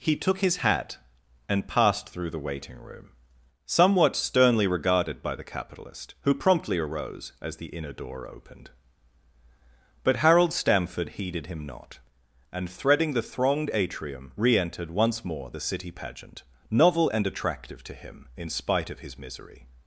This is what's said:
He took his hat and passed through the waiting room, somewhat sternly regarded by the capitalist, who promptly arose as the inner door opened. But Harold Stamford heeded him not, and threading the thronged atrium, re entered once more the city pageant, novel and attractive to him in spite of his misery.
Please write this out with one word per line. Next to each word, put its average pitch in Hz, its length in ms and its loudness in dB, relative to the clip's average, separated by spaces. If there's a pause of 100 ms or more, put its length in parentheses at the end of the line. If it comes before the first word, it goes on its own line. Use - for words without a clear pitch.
He 156 140 2
took 190 240 0
his 185 180 2
hat 92 400 0 (500)
and 98 200 0
passed 110 420 4
through 87 220 -4
the 73 140 -6
waiting 69 340 -8
room, 55 320 -18 (560)
somewhat 180 480 4
sternly 120 500 4
regarded 90 560 0
by 71 140 -4
the 73 80 -12
capitalist, - 800 -12
who 139 120 2
promptly 139 460 2
arose 71 600 -4
as 78 180 -8
the 85 100 -10
inner 78 260 -8
door 64 340 -10
opened. - 440 -18 (1300)
But 127 140 2
Harold 165 360 4
Stamford 90 560 0
heeded 85 360 -6
him 78 220 -8
not, - 320 -14 (520)
and 92 160 -4
threading 147 460 2
the 123 80 2
thronged 143 540 0
atrium, 71 600 -2
re 117 220 4
entered 85 320 -2
once 110 340 0
more 76 280 -6
the 76 100 -10
city 90 320 -6
pageant, - 520 -12 (260)
novel 156 400 6
and 107 160 0
attractive 76 600 -4
to 71 100 -10
him 60 320 -14 (100)
in 85 140 -8
spite - 400 0
of 73 80 -10
his 71 180 -12
misery. 64 500 -14 (180)